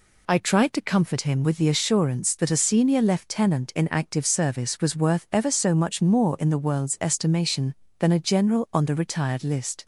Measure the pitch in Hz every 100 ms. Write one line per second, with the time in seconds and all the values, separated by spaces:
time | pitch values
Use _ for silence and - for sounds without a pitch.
0 | _ _ - 180 - 190 262 - - 196
1 | 170 147 143 135 147 160 156 151 - 214
2 | 147 127 - - 160 156 - 214 254 269
3 | 214 180 - - 208 143 127 - 160 156
4 | - 156 143 - 151 127 120 - 160 156
5 | 156 170 - 208 262 - 196 160 170 -
6 | 175 233 208 - 156 151 147 143 139 -
7 | 170 - 160 170 165 - 135 - - _
8 | 165 170 - 190 208 226 - 160 151 147
9 | 170 170 135 127 147 143 127 -